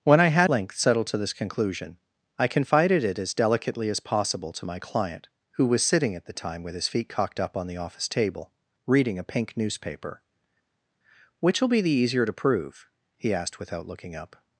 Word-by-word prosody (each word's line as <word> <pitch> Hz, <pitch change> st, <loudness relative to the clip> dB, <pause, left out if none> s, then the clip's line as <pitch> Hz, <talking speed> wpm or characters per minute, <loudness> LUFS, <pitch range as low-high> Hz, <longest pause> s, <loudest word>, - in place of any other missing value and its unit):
When 150 Hz, 0 st, +9 dB
I 175 Hz, -, +8 dB
had 175 Hz, +3 st, +6 dB
length 105 Hz, -9 st, -1 dB
settled 115 Hz, -3 st, +4 dB
to -, -, -2 dB
this 105 Hz, -1 st, -3 dB
conclusion 95 Hz, -6 st, -4 dB, 0.4 s
I 125 Hz, -, +4 dB
confided 155 Hz, +6 st, +4 dB
it 95 Hz, -, -1 dB
as 95 Hz, -1 st, -3 dB
delicately 115 Hz, -1 st, +1 dB
as 105 Hz, -, -1 dB
possible 100 Hz, -6 st, -2 dB
to -, -, -9 dB
my 85 Hz, 0 st, -7 dB
client, -, -, -5 dB, 0.2 s
who 135 Hz, -, +2 dB
was 120 Hz, -1 st, +3 dB
sitting 145 Hz, -, +3 dB
at 85 Hz, -, -14 dB
the -, -, -13 dB
time 85 Hz, 0 st, -8 dB
with 85 Hz, 0 st, -10 dB
his 90 Hz, -2 st, 0 dB
feet 115 Hz, -1 st, -3 dB
cocked -, -, -3 dB
up -, -, -3 dB
on 90 Hz, -2 st, -4 dB
the 90 Hz, 0 st, -9 dB
office 85 Hz, -1 st, -5 dB
table, -, -, -2 dB, 0.3 s
reading 125 Hz, -7 st, +3 dB
a 90 Hz, -, -7 dB
pink 115 Hz, 0 st, -4 dB
newspaper. 105 Hz, -2 st, -6 dB, 1.2 s
"Which'll 190 Hz, +9 st, +3 dB
be 235 Hz, -2 st, +5 dB
the 160 Hz, -8 st, +2 dB
easier 125 Hz, -1 st, +2 dB
to 105 Hz, -, -3 dB
prove?" -, -, -1 dB, 0.3 s
he -, -, -2 dB
asked, -, -, -4 dB
without -, -, -9 dB
looking 90 Hz, -2 st, -13 dB
up. 80 Hz, 0 st, -13 dB
115 Hz, 195 wpm, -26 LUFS, 90-140 Hz, 1.2 s, When